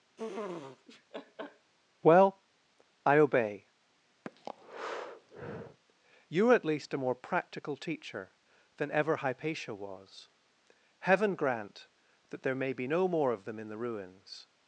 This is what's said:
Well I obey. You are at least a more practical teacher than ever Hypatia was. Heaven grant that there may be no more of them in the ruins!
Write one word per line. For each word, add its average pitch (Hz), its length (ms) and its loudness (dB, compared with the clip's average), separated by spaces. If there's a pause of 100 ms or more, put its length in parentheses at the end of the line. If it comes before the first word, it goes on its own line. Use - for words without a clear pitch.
(2000)
Well 185 340 8 (680)
I 143 100 6
obey. 117 480 4 (2750)
You 202 220 2
are 247 40 10
at 185 120 4
least 156 280 -2
a 147 40 -4
more 127 160 0
practical - 640 -4
teacher 117 560 -10 (460)
than 147 140 -4
ever 151 260 2
Hypatia 147 560 -4
was. 98 540 -14 (720)
Heaven 190 360 2
grant 117 500 -4 (440)
that - 120 -12
there 131 140 -2
may 131 180 -2
be 127 140 -6
no 170 240 0
more 156 240 2
of 98 120 -4
them 110 140 -8
in 110 100 -10
the 107 80 -10
ruins! 101 720 -10 (220)